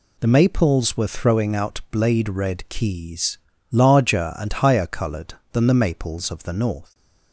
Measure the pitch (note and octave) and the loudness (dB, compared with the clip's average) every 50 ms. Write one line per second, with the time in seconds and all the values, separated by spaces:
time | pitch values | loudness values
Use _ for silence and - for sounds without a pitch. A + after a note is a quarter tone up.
0 | _ _ _ _ - A2+ A#2+ C#3 F3 G3+ - - E3+ D3 C#3 C3 A#2 - - - | _ _ _ _ 0 4 6 6 4 4 4 2 2 4 4 2 0 0 -2 -2
1 | A2 G2+ - - - A#2+ A2+ A2 G#2+ G#2 G#2+ G#2 G#2 G#2+ - - - _ - G#2+ | -4 -4 -4 0 2 2 2 2 0 -2 -2 -2 -4 -4 -6 -10 -12 _ -2 0
2 | A2 A#2+ A#2 A2+ A2 G#2+ F#2 F#2+ G2 F#2+ F#2 F#2 - _ - - A#2+ G#2 F#2 E2+ | 0 2 2 0 -2 -2 -4 -4 -4 -4 -4 -6 -10 _ -4 -2 -2 -2 -4 -6
3 | E2+ E2+ E2 D#2 - - - _ _ _ _ _ _ _ - A2+ B2+ C3+ C#3 C#3+ | -10 -12 -8 -6 -6 -6 -8 _ _ _ _ _ _ _ 2 4 6 6 6 6
4 | B2+ - - F#2 E2+ D#2+ - - G2+ G#2+ - - - C#3 C3 G#2+ F2 - - - | 4 2 -2 -2 -4 -6 -8 -8 -8 -8 -4 0 2 2 2 2 0 -4 -6 -6
5 | - D#2 D2+ D#2 D#2 - - _ _ _ - A#2+ A#2 B2 B2+ B2 A#2 F2+ E2 _ | -6 -6 -6 -10 -12 -14 -18 _ _ _ -2 0 2 4 4 4 2 0 -2 _
6 | - F2 D#2+ E2+ F2+ - F2+ D#2+ - - E2+ G2 A#2+ A#2 D#2+ C2+ - _ _ _ | -8 -8 -8 -8 -8 -8 -10 -10 -8 -8 -6 -4 -4 -4 -4 -8 -12 _ _ _
7 | _ _ _ _ _ _ | _ _ _ _ _ _